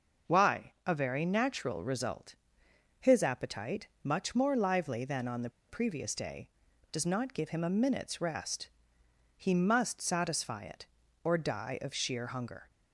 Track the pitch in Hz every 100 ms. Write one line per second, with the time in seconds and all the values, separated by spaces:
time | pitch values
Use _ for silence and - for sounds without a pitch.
0 | _ _ - 175 196 113 - _ - 156
1 | 131 135 170 214 262 - 127 85 101 127
2 | 120 73 - - _ _ _ _ _ _
3 | 254 247 143 127 127 - 113 131 - _
4 | 139 160 - 240 269 269 190 185 156 117
5 | 131 135 123 123 120 _ _ - 233 151
6 | 107 - 95 71 - _ _ _ _ 156
7 | 170 196 262 - 156 160 170 196 269 226
8 | - - 170 123 - - - _ _ _
9 | _ _ _ _ 190 180 185 240 240 -
10 | - 175 170 156 - 110 98 - - _
11 | _ _ 165 170 151 107 120 131 135 -
12 | - 123 120 127 120 - - _ _